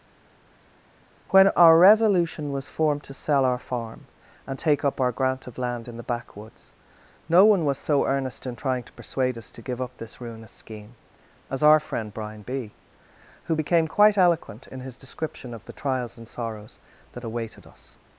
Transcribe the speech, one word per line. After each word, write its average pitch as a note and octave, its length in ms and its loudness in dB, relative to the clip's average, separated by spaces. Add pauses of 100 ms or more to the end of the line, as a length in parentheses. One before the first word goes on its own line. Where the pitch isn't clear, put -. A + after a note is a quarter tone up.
(1300)
When F#3+ 160 8 (100)
our E3 220 8
resolution F#3 720 4
was C#3 180 -4
formed D3 360 0
to C3+ 100 -10
sell C#3 300 2
our B2+ 160 2
farm, A#2+ 480 -6 (400)
and C3+ 100 -4
take D3+ 260 2
up C#3 160 -2
our B2 120 2
grant C3 340 -2
of B2 120 -10
land B2 300 -4
in A#2 120 -8
the A#2 100 -8
backwoods, A2+ 640 -8 (560)
no F3+ 160 6
one F#3+ 220 4
was C#3 100 0
so C#3+ 300 2
earnest C3+ 400 -2
in A#2+ 100 -6
trying B2+ 280 -2
to - 80 -18
persuade B2+ 440 -2
us A2 140 -8
to - 100 -10
give A#2+ 180 -4
up B2 200 -6
this - 240 -10
ruinous A2+ 320 -10
scheme G#2+ 420 -10 (560)
as C3+ 140 -2
our D#3 160 6
friend A2 320 -6
Brian G#2+ 300 -8
B, B2 320 -6 (680)
who D#3+ 120 -2
became D#3+ 320 2
quite G#3 320 2
eloquent E3 480 0
in C3 140 -10
his B2+ 180 -8
description - 560 -6
of A2 100 -12
the - 80 -12
trials B2+ 460 -4
and A#2 100 -10
sorrows A2 500 -6 (340)
that B2 120 -8
awaited A2+ 420 -6
us. - 300 -12 (220)